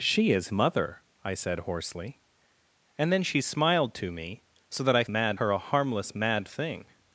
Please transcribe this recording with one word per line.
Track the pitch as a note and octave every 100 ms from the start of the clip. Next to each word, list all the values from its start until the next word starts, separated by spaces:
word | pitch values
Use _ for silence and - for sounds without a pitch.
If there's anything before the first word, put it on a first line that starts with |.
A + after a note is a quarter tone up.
"She | - - A3
is | G2 -
mother," | G2 C#3 B2 D2+ F2 _ _
I | G2
said | F#2+ F#2 F2
hoarsely, | F2+ E2+ - F2 G2 - _ _ _ _ _ _ _ -
and | D#3+
then | F#3+
she | F3+ C#3+
smiled | - - D#3+ F3 B2+
to | - F#2
me, | E2+ E2 G#2 _ _ _
so | -
that | C3+ A#2+
I | A#2
mad | G#2+ A2+ G2+
her | A2
a | G2
harmless | - C#3+ C#3 A2 -
mad | G#2 A2 G#2+ F#2+
thing. | - D#3 F#2 - _ _